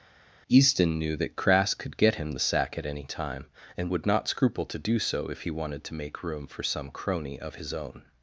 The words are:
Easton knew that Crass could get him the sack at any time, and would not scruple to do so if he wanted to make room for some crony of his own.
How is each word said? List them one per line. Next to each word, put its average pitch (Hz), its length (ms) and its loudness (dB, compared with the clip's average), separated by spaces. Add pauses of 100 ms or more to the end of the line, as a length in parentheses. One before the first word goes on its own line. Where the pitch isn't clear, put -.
(480)
Easton 92 500 6
knew 78 180 0
that 80 200 -2
Crass 95 380 4
could - 220 -8
get 107 180 6
him 78 160 -4
the 67 80 -4
sack - 400 0
at 73 60 -8
any 71 180 -6
time, 69 420 -6 (320)
and 90 140 -2
would 87 160 0
not 104 220 2
scruple - 380 0
to - 120 -8
do 110 220 0
so - 300 -2
if 73 120 -8
he 82 100 -4
wanted 76 320 -4
to - 100 -10
make 73 300 -8
room 76 240 -4
for - 160 -10
some 69 260 -4
crony 73 500 -4
of 76 160 -10
his 80 180 -8
own. 76 300 -8 (180)